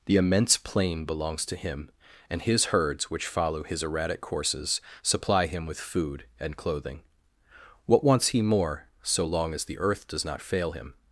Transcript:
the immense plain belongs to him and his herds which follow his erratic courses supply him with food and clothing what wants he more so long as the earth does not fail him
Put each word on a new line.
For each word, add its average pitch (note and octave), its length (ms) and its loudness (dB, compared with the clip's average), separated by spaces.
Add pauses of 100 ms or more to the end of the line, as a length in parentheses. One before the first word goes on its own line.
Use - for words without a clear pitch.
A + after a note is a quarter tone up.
the G2 100 4
immense F#2+ 420 4
plain E2+ 480 -2
belongs D#2 400 -4
to - 100 -6
him D2+ 360 -8 (380)
and E2+ 120 -4
his A#2 240 2
herds D#2+ 460 0
which E2 160 -4
follow D#2+ 360 -2
his D#2+ 200 -6
erratic D#2+ 380 -4
courses - 600 -4 (200)
supply - 440 2
him E2 200 -6
with D#2 140 -8
food C#2+ 440 -2 (140)
and D2+ 180 -6
clothing C#2+ 460 -6 (840)
what A#2 180 6
wants C3+ 240 6
he A#2+ 140 2
more G2 460 2 (140)
so - 240 0
long D#2+ 280 0
as D2 100 -6
the - 140 -8
earth G2 300 0
does D#2 160 -4
not D2 180 -6
fail F2 300 -2
him C2 240 -10 (180)